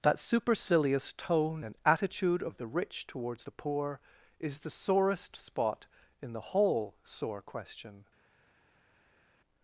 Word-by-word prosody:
That -, -, +6 dB
supercilious 170 Hz, -, +3 dB
tone 160 Hz, -2 st, +1 dB
and 110 Hz, -6 st, -9 dB
attitude 180 Hz, +2 st, +4 dB
of -, -, -5 dB
the 120 Hz, -, -8 dB
rich 170 Hz, +10 st, -3 dB
towards 120 Hz, -2 st, -7 dB
the -, -, -11 dB
poor 145 Hz, -1 st, -3 dB, 0.4 s
is 150 Hz, -2 st, -5 dB
the 155 Hz, -, -8 dB
sorest 195 Hz, +1 st, +1 dB
spot -, -, -2 dB, 0.3 s
in 115 Hz, -, -9 dB
the 115 Hz, -, -9 dB
whole 190 Hz, -, +3 dB
sore 105 Hz, -2 st, -6 dB
question. 100 Hz, +1 st, -11 dB
150 Hz, 125 wpm, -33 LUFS, 120-180 Hz, 0.4 s, That